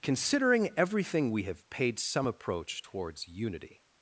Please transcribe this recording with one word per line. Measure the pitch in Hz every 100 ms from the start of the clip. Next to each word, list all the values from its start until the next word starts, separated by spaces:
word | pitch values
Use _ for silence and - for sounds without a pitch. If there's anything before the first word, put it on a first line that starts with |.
"Considering | - 131 - 285 262 240 208 -
everything | 180 214 185 165 131
we | 110
have | 95 85 _
paid | - 123 110
some | - 131 131
approach | 107 - 87 76 -
towards | - 98 85 78 -
unity. | 87 113 85 - - _ _